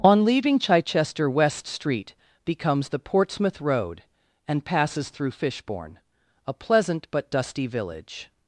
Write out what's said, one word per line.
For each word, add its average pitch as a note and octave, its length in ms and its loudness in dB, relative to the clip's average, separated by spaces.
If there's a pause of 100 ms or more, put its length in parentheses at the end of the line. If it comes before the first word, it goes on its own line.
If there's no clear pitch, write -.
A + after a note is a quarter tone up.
On G#3 220 8
leaving C4+ 320 4
Chichester D#3+ 720 2
West D3 380 0
Street - 480 -4 (280)
becomes D3 460 -2
the D3 80 -4
Portsmouth G3 640 -2
Road A2+ 400 -2 (460)
and D3 180 -2
passes D3+ 440 0
through C#3 200 -6
Fishbourne, G2 720 -8 (480)
a C#3 60 -6
pleasant F#3 580 0
but D3 200 -4
dusty C3+ 380 -4
village. F#2+ 640 -10 (180)